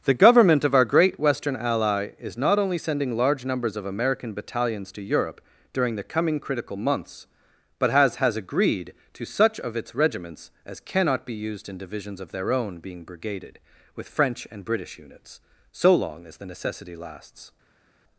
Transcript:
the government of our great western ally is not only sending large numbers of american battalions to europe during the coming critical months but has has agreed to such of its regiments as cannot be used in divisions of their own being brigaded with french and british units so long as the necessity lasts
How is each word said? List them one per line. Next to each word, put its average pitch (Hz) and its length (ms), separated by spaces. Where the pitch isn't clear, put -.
the 135 120
government 190 480
of 135 100
our 131 120
great 160 340
western 143 360
ally 110 600
is 104 180
not 151 220
only 190 220
sending 143 360
large 127 300
numbers 123 320
of 98 80
american 113 480
battalions 107 600
to 107 80
europe 101 400
during 123 200
the 104 100
coming 160 360
critical 120 360
months 110 520
but 120 140
has 135 240
has 123 200
agreed 110 600
to - 120
such 220 340
of 113 160
its 113 180
regiments 113 560
as 101 140
cannot 165 440
be 120 120
used 107 340
in 95 80
divisions 95 420
of 92 120
their 95 200
own 107 280
being 87 240
brigaded 87 560
with 113 140
french 131 400
and 101 160
british 101 340
units - 440
so 185 240
long 85 300
as 85 140
the 101 80
necessity 90 500
lasts 80 560